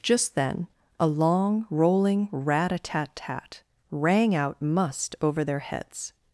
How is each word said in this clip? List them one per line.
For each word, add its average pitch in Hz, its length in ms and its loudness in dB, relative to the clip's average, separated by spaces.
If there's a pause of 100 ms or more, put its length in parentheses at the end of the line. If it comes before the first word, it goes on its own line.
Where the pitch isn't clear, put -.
Just - 340 2
then 139 320 -2 (300)
a 165 80 2
long, 180 640 2
rolling 196 600 2
rat 147 400 0
a 175 60 -2
tat 151 380 -6
tat - 460 -12 (280)
rang 190 440 2
out 143 280 -2
must 156 600 -2
over 151 220 0
their 143 160 -2
heads. - 520 -10 (220)